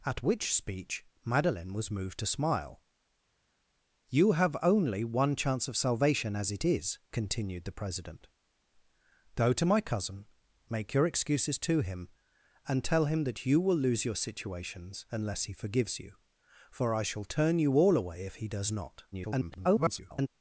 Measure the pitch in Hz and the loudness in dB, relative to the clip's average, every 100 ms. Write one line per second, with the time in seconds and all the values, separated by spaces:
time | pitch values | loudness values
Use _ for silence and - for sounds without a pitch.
0 | - - 135 220 - - - 92 90 - | -4 -2 0 0 0 -2 -4 -8 -8 -10
1 | - _ 113 127 165 95 87 101 110 101 | -12 _ 0 2 2 -2 -6 -6 -4 -4
2 | 95 - 107 - 151 117 71 - _ _ | -4 -6 -6 -2 0 -2 -4 -16 _ _
3 | _ _ _ _ _ _ _ _ _ _ | _ _ _ _ _ _ _ _ _ _
4 | _ 131 208 160 180 135 175 214 151 98 | _ 4 4 4 0 2 2 4 2 0
5 | 117 117 139 143 139 131 - 117 127 117 | 0 2 2 2 0 0 -2 -2 0 4
6 | 143 139 110 104 101 104 165 147 - - | 2 2 -2 -2 -4 0 0 0 -2 -8
7 | _ - 104 - 101 90 - - 101 90 | _ -4 -2 -2 -4 -6 -8 -6 -6 -6
8 | 85 82 - _ _ _ _ _ _ _ | -10 -14 -20 _ _ _ _ _ _ _
9 | _ _ _ - 120 123 170 214 - 107 | _ _ _ 2 2 4 4 4 2 -4
10 | - 98 101 _ _ _ _ 113 107 139 | -4 -10 -16 _ _ _ _ -6 0 2
11 | 165 - - 147 - - - 165 92 92 | 2 0 0 0 0 -2 0 0 0 -6
12 | 85 _ _ _ _ _ - 135 - - | -10 _ _ _ _ _ -2 0 2 2
13 | 147 160 135 113 127 147 185 170 131 113 | 4 2 0 -2 2 4 4 2 2 2
14 | 123 101 - - 101 90 85 90 87 98 | -2 -4 -6 -6 -8 -6 -8 -10 -12 -14
15 | - 113 107 98 - 95 107 120 113 - | -8 -4 -2 -2 -6 -6 0 0 0 -4
16 | - - _ _ _ - - - 123 110 | -12 -18 _ _ _ -20 -20 -2 0 0
17 | 104 107 104 - 156 170 147 135 190 156 | -2 -4 -4 0 2 4 4 6 6 4
18 | 90 85 95 - 107 104 98 107 78 - | 0 -6 -10 -8 -6 -4 -2 -4 -6 -14
19 | - 95 95 131 85 87 131 214 156 - | -10 -8 -2 -2 -4 -2 2 2 2 -2
20 | 90 - 139 _ | -8 -4 -4 _